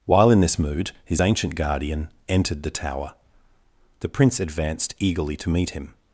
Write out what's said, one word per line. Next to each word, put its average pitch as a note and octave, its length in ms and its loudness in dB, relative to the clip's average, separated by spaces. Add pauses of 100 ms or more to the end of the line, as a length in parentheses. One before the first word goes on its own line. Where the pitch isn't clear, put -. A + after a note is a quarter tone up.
While G2 240 6
in A2 120 8
this - 180 2
mood D2+ 320 -2 (140)
his E2 160 0
ancient F2+ 360 0
guardian D2+ 540 -4 (180)
entered F#2 360 0
the D#2 60 -4
tower. C#2 440 -8 (880)
The - 100 -6
prince C3 300 2
advanced D#2 600 -4
eagerly D#2+ 380 -2
to - 120 -6
meet F2 220 0
him. C#2+ 220 -14 (200)